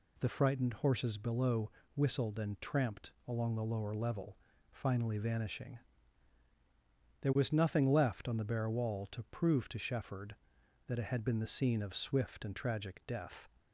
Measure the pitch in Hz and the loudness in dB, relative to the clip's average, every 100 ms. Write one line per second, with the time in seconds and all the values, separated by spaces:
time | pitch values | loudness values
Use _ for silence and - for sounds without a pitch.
0 | _ _ 123 - 139 135 123 117 143 123 | _ _ -6 2 0 2 -2 0 0 2
1 | 120 104 113 117 131 117 107 - _ - | 0 -2 -2 0 2 2 -2 -10 _ 0
2 | 143 - 113 107 104 101 - 143 123 98 | 0 2 -2 -2 -4 -4 -2 0 0 -4
3 | - _ - 120 117 110 110 113 104 107 | -16 _ -6 -2 0 0 -2 -2 -2 -2
4 | 117 107 - - _ _ _ - 135 123 | -2 -4 -8 -14 _ _ _ -4 0 2
5 | 117 107 113 113 107 - 107 117 _ _ | 2 0 0 -2 -4 -6 -12 -14 _ _
6 | _ _ _ _ _ _ _ _ _ _ | _ _ _ _ _ _ _ _ _ _
7 | _ _ 139 135 131 156 160 160 135 147 | _ _ 2 4 4 4 4 6 6 6
8 | 131 - - 113 107 113 110 117 120 101 | 4 2 -2 -2 0 0 0 0 0 -2
9 | 101 - - - 170 143 - 107 - 120 | -6 -10 -12 0 4 4 0 -8 -4 -4
10 | - 95 101 - _ _ _ _ - 120 | -4 -10 -10 -14 _ _ _ _ -4 -2
11 | 110 120 107 113 113 - 131 113 101 - | 0 0 0 0 0 2 2 2 0 -4
12 | - 135 117 - 107 95 127 110 98 - | 0 2 0 -4 -8 -4 -2 -2 -6 -10
13 | - 117 90 - - _ _ | -8 -6 -6 -14 -20 _ _